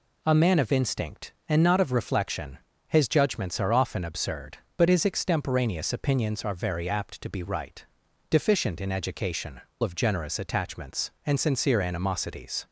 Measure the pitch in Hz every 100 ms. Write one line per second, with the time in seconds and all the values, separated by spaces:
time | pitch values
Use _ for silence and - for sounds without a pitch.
0 | _ _ 160 156 170 180 123 131 127 -
1 | 78 - - _ - 156 170 185 156 127
2 | - 117 98 - 71 67 _ _ _ 160
3 | 139 156 139 - 92 - 98 120 127 104
4 | 82 - - 76 69 - _ - 170 180
5 | 196 - - 160 139 127 120 85 - -
6 | - 135 107 107 107 90 107 85 87 104
7 | 98 - 90 95 87 90 69 - - _
8 | _ _ _ 156 - 202 107 85 98 95
9 | 92 - 98 80 - 65 - _ 104 90
10 | 117 95 78 - 95 107 90 - 71 -
11 | - _ - 143 151 135 147 117 90 87
12 | 95 92 95 - 64 - -